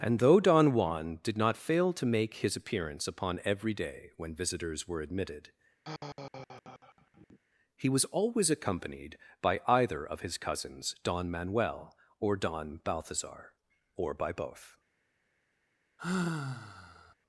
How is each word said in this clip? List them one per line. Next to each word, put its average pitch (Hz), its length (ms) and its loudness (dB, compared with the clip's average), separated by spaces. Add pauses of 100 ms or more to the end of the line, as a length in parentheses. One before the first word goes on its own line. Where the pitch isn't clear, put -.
And 117 140 4
though 135 220 10
Don 160 340 8
Juan 82 480 0
did 107 160 -2
not 110 180 4
fail 175 380 2
to 156 140 -4
make 110 280 2
his - 200 0
appearance 80 520 -4
upon 90 380 -4
every 101 300 0
day 80 420 -8
when 80 160 -8
visitors 85 540 -4
were 85 120 -4
admitted, 78 520 -6 (2250)
he - 120 0
was 135 180 4
always 208 440 2
accompanied 76 680 -2 (240)
by 92 280 4
either 120 360 4
of 80 180 -8
his 87 160 -6
cousins 67 680 -6
Don 87 260 0
Manuel 87 680 -2 (220)
or 104 180 2
Don 80 420 -4
Balthazar, 80 760 -6 (400)
or 80 180 -4
by 78 200 -2
both. - 420 -8 (2500)